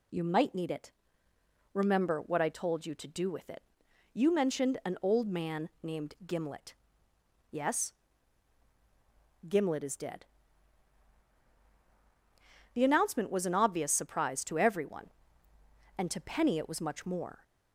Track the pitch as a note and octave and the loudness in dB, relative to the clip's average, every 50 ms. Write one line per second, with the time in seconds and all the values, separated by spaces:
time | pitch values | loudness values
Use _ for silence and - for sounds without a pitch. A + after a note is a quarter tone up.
0 | _ _ - F3+ E3+ E3+ F3 G#3+ D4 - - F#3 F3 D3+ D3 - - - _ _ | _ _ -4 -2 -2 2 4 4 4 2 0 -4 -4 -4 -6 -8 -10 -18 _ _
1 | _ _ _ _ _ _ _ _ _ _ _ _ _ _ _ G3 G3 G3+ G3 F#3+ | _ _ _ _ _ _ _ _ _ _ _ _ _ _ _ 0 4 4 4 4
2 | F#3 E3+ D#3+ D3+ - - E3+ E3 D#3+ D#3+ - - - F3 E3 D#3 D#3+ E3 D3 - | 4 2 0 -2 0 0 2 2 2 2 0 -2 -2 -2 -2 -2 -4 -8 -10 -10
3 | - C#3+ - F3 F3 F#3+ E3 - - - - - _ _ _ _ _ _ _ _ | -12 -12 -4 -4 -2 -2 -4 -6 -10 -12 -16 -16 _ _ _ _ _ _ _ _
4 | _ _ _ G3 B3+ D#4+ F4 D#4+ C4 C4 - - C4 B3+ C4 - _ F#3 F#3 - | _ _ _ 2 4 4 4 4 2 2 2 2 0 0 0 -2 _ -6 -4 0
5 | - F#3+ G#3+ A#3+ A#3 G#3 F3+ E3+ E3 D#3+ D#3+ D#3 D#3 F3 _ _ - D#3+ D#3+ D#3 | 2 2 2 2 2 0 -2 -2 -2 -4 -4 -6 -6 -8 _ _ -8 -6 -6 -6
6 | D3+ D3 - _ F3+ E3 F3 E3 D#3+ C#3+ C3+ - _ - - _ _ _ _ _ | -6 -10 -12 _ -8 -4 -4 -4 -4 -6 -8 -12 _ -20 -20 _ _ _ _ _
7 | _ _ _ _ _ _ _ _ _ _ - D3 C#3+ E3+ A#3+ - - - _ _ | _ _ _ _ _ _ _ _ _ _ -10 -4 -4 -2 -2 -2 -4 -6 _ _
8 | _ _ _ _ _ _ _ _ _ _ _ _ _ _ _ _ _ _ _ _ | _ _ _ _ _ _ _ _ _ _ _ _ _ _ _ _ _ _ _ _
9 | _ _ _ _ _ _ _ _ - E3 F#3+ G3+ G#3 F#3 D#3 D3 D3 C3+ - - | _ _ _ _ _ _ _ _ -8 2 2 2 2 2 -2 -2 -4 -8 -8 -8
10 | D3+ - - - - _ _ _ _ _ _ _ _ _ _ _ _ _ _ _ | -8 -10 -10 -12 -18 _ _ _ _ _ _ _ _ _ _ _ _ _ _ _
11 | _ _ _ _ _ _ _ _ _ _ _ _ _ _ _ _ _ _ _ _ | _ _ _ _ _ _ _ _ _ _ _ _ _ _ _ _ _ _ _ _
12 | _ _ _ _ _ _ _ _ _ - - - - _ _ A#3+ B3+ C4+ C#4+ D#4+ | _ _ _ _ _ _ _ _ _ -20 -20 -20 -20 _ _ 2 4 6 6 6
13 | G4+ G#4 - B3+ G3 - - F#3 F3 F#3 F3 F#3+ A3 A3+ F3 E3+ D3 C#3+ - - | 4 2 0 -2 -2 0 -2 -2 0 2 4 4 4 4 4 0 0 0 0 0
14 | D#3 - - E3+ D#3 C3 C3+ - - - E3 D#3 F#3 A#3 G3+ F3 C#3 - - - | -2 -4 -2 -2 -2 0 -2 -4 -6 -4 0 4 4 4 4 0 -8 -8 -10 -14
15 | - - _ _ _ _ _ _ _ _ _ - - - _ _ - - - - | -14 -16 _ _ _ _ _ _ _ _ _ -20 -20 -20 _ _ -20 -12 -4 -4
16 | F#3 E3 - F#3 - - - D4 E4 C#4+ F3 D#3 - - - - D#3+ D3+ D3 - | -4 -2 -4 -6 -8 -6 0 2 4 4 4 2 -2 -4 -6 -4 -4 -4 -4 -6
17 | - F3+ F3+ F3 C#3+ - - - _ _ _ _ _ _ | -6 -4 -4 -4 -4 -8 -10 -16 _ _ _ _ _ _